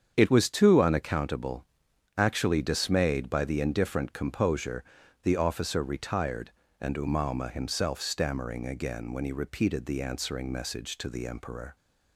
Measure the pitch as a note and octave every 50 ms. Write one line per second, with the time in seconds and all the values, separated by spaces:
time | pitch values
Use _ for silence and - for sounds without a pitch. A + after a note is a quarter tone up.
0 | _ _ _ - A2+ - C3 A#2+ - - - - G#3 G#3 F#3+ C#3 F2+ E2+ D#2 D2+
1 | - - E2+ D#2 C#2+ C#2 - B1 B1 C2 B1+ C2 - _ _ _ _ _ _ _
2 | _ _ _ - G#2 G#2+ - - - F#2 F2 D#2 C2+ C#2 D#2 - - - F#2 F#2
3 | F2+ E2 C#2+ C2+ B1+ B1+ C#2+ C#2+ D2 C#2 D#2 D2 D2 D2+ D2 G2 F#2+ - - F2+
4 | C2+ - _ - D2 C#2 - - A2 F2+ D#2 C#2+ - C#2 B1 B1+ - - - -
5 | - - _ _ _ F#2+ F2+ F2 E2 E2+ - - E2+ - - F2 C#2+ C2 C#2+ C#2+
6 | - - - G2 E2 C2+ A#1+ A1+ A#1 - _ _ _ _ _ _ - C#2 C#2 D2
7 | D2 D2 D2+ D2+ D2 C#2 B1+ B1+ B1+ B1 - C#2 C2 B1+ - - F#2+ D#2 C2+ -
8 | - - - - E2+ C#2+ C2+ C2 B1 A#1 A#1 A#1+ A#1+ B1+ C2+ C2 - C2 A#1 A#1
9 | A1+ A#1 B1 C2 C#2 C#2 C2+ C#2 D2 - - - A2 F#2+ - C#2 B1 C#2 C#2+ C2
10 | C2+ C2 B1+ - - - C#2 B1+ B1+ C2 C2 B1 A#1+ - - A#1+ A#1 - - -
11 | - C#2 A#1+ B1 A#1+ A#1+ A#1+ A#1 - - A#1+ A#1+ A#1+ C2+ - _ _ _ _ _
12 | _ _ _